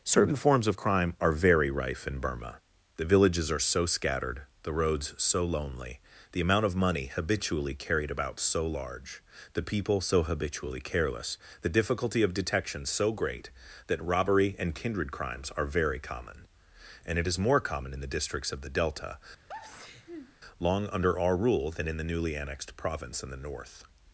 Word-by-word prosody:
Certain 150 - +6
forms 135 -2 +5
of 105 -3 +1
crime 95 -5 +2
are 85 -2 +4
very 80 -3 +6
rife 70 +1 -4
in 70 - -5
Burma. 65 -1 -6 0.3
The - - -4
villages 85 -3 +5
are - - 0
so 85 - +4
scattered, 70 -5 -1 0.2
the 85 - -5
roads 80 -2 0
so 90 -1 +4
lonely, 70 -6 -6 0.3
the - - -4
amount 95 +5 +4
of 95 -4 0
money 90 -7 +1
habitually 80 -4 -2
carried 75 +1 -1
about - - -4
so 80 - +2
large, 65 -6 -7 0.3
the - - -1
people 105 -1 0
so 90 - +3
habitually 65 0 -5
careless, - - -2 0.3
the - - -2
difficulty 115 0 +2
of 95 -4 +3
detection 90 -6 -2
so 105 +8 +2
great, 75 - -5 0.4
that - - -1
robbery 100 0 +3
and 85 -5 -3
kindred 115 -6 -3
crimes - - -6
are 75 - 0
very 70 - 0
common; - - -12 0.6
and 85 0 -2
it 85 - +1
is 90 0 +1
more 130 +9 +5
common 70 - -5
in 65 - -9
the 70 -1 -8
districts - - -2
of - - -8
the - - -11
delta, - - -2 1.4
long 95 +4 +1
under 90 -3 +1
our 90 +1 +3
rule, 120 -4 +2
than 80 0 -5
in 80 0 -3
the 80 +1 -5
newly 85 -2 -2
annexed 75 -1 -8
province 60 - -5
in - - -10
the 70 - -11
north. 70 +2 -12
85 Hz, 175 wpm, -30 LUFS, 75-100 Hz, 1.4 s, Certain